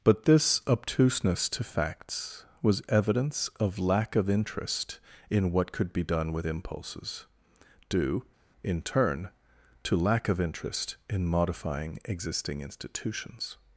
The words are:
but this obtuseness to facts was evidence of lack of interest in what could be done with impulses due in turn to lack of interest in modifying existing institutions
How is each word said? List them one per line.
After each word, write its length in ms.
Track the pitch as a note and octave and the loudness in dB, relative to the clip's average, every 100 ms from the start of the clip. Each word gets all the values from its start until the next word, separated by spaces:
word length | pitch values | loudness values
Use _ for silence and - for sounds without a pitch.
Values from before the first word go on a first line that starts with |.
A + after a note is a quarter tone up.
but 200 | - G#2+ | 6 6
this 380 | - D#3 - - | 6 6 6 0
obtuseness 800 | - A#2+ - - C3 - F#2+ F2 - | 0 -2 0 4 4 4 0 0 -2
to 140 | - | -4
facts 840 | - - D#2 - - - - - - _ | -4 -2 -4 -6 -12 -12 -12 -16 -20 _
was 180 | A2 G2+ - | 2 2 2
evidence 600 | G#2+ G2+ A2+ C#3+ - - - | 2 4 0 0 -4 -8 -2
of 180 | G#2 F#2+ | -2 0
lack 380 | F2+ G2 A2 | 2 2 2
of 160 | A2+ F#2+ | 0 2
interest 680 | G2+ G#2+ - - - - - - - - | 0 0 -6 -6 -6 -8 -12 -20 -20 -2
in 220 | G#2+ F#2 | 0 2
what 200 | F2+ F2+ | 2 0
could 220 | - F2+ | -2 -2
be 100 | - | -2
done 300 | E2 E2 D#2+ | 0 0 0
with 140 | D#2+ | -2
impulses 800 | E2 D#2+ - - - - - - - _ _ _ - - _ | -4 -6 -8 -10 -10 -12 -12 -14 -18 _ _ _ -20 -20 _
due 360 | F#2+ C#2 F#2 - _ _ _ | 0 2 0 -4 _ _ _
in 180 | - E2+ | -4 -4
turn 480 | - C3+ A2 C#2 F#2+ _ _ _ _ _ | 0 0 2 0 -8 _ _ _ _ _
to 120 | - F#2 | -2 2
lack 320 | F#2 A#2 - | 4 2 0
of 120 | F2+ | 0
interest 560 | E2+ - - - - - - | -2 -4 -8 -6 -8 -10 -6
in 200 | G2+ E2+ | -2 2
modifying 720 | E2+ F2 F2 E2 C#2+ D#2+ - - | 2 2 0 -4 -4 -6 -8 -8
existing 560 | F2+ - - - C#2+ | -6 -4 -6 -6 -8
institutions 960 | C#2 - - - A2+ G#2 - - - - _ | -10 -12 -12 -8 -6 -6 -10 -10 -10 -12 _